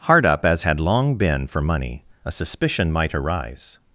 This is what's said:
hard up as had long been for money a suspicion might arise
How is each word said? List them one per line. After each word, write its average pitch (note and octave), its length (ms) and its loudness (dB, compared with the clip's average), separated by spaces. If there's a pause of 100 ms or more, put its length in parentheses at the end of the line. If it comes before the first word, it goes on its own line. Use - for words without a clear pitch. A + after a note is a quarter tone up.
hard D#3+ 200 6
up D2+ 180 2
as E2+ 200 2
had D2+ 180 0
long A#2 380 0
been D2 320 0
for - 120 -4
money C#2 440 -4 (220)
a C#2+ 40 -6
suspicion - 600 -2
might D#2+ 220 -2
arise C#2+ 640 -6 (160)